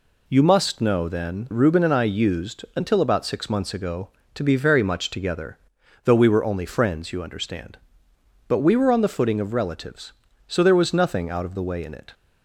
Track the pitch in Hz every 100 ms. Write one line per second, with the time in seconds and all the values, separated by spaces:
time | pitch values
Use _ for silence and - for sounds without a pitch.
0 | _ _ _ 131 160 196 - - 110 92
1 | 85 87 85 92 120 113 147 175 170 135
2 | 113 101 110 87 98 - - - 185 208
3 | 131 101 - 101 - 104 95 95 92 85
4 | 98 _ _ - 143 135 147 147 98 87
5 | - - 92 76 78 - _ _ _ _
6 | - 117 117 107 110 98 87 - 110 80
7 | 82 90 82 - - 85 58 - _ _
8 | _ _ _ _ _ 120 151 240 269 240
9 | 202 - 117 107 101 120 92 78 - -
10 | - _ _ _ _ - 175 180 170 170
11 | 180 95 85 87 90 95 90 87 78 69
12 | - - _ _